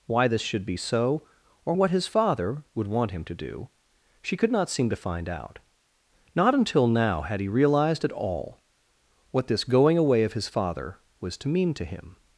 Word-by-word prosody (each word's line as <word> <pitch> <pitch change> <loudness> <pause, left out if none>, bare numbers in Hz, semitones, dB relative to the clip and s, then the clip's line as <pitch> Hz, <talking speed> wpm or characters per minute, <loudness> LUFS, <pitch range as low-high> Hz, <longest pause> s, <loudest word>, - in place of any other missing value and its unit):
Why 120 +2 +3
this 115 -3 0
should 110 -4 -3
be 90 - -5
so, 125 - 0 0.4
or 170 - 0
what 195 +2 +3
his 185 -1 +1
father 160 - 0
would 110 -2 -3
want 115 +1 -1
him 85 -4 -9
to - - -10
do, - - -11 0.5
she 195 - -3
could 230 +5 +2
not 195 -7 +1
seem 125 -5 0
to 105 - -2
find 85 -3 -7
out. 80 -8 -10 0.8
Not 255 +2 +5
until 220 - +4
now 115 -8 +2
had 100 +6 -5
he 100 - -3
realized 145 +7 +3
at - - -2
all - - -6 0.7
what 130 0 -1
this 110 -3 0
going 135 +6 +5
away 135 -9 +4
of 110 - -2
his 110 -4 -4
father 85 -7 -5 0.2
was 90 -1 -8
to 140 - -5
mean 175 +1 +1
to 85 - -7
him. - - -14
120 Hz, 200 wpm, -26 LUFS, 100-160 Hz, 0.8 s, Not